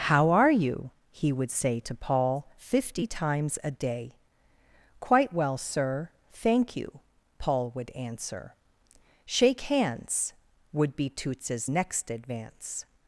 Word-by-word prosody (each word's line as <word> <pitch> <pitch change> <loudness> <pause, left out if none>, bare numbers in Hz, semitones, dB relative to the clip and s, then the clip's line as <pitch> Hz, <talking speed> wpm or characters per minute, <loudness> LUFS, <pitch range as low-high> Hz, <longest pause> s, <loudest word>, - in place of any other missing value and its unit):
"How 150 +1 +7
are 245 - +9
you?" 145 - +2 0.2
he 150 - 0
would 130 -2 -2
say 130 -4 +1
to 130 - -8
Paul, 130 +2 0
fifty 255 -2 -1
times 150 -5 -1
a 150 - -2
day. 120 -1 -5 0.9
"Quite 260 -2 +5
well, 145 -6 0
Sir, 140 +4 -2 0.2
thank 235 +1 +2
you," - - -8 0.4
Paul 125 -5 0
would 125 -2 -8
answer. 120 -3 -8 0.7
"Shake 250 +2 +5
hands," 255 - 0 0.4
would 150 -2 0
be 145 -3 -1
Toots's 130 -2 -4
next 180 +1 0
advance. 115 -1 -8
140 Hz, 125 wpm, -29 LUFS, 125-170 Hz, 0.9 s, are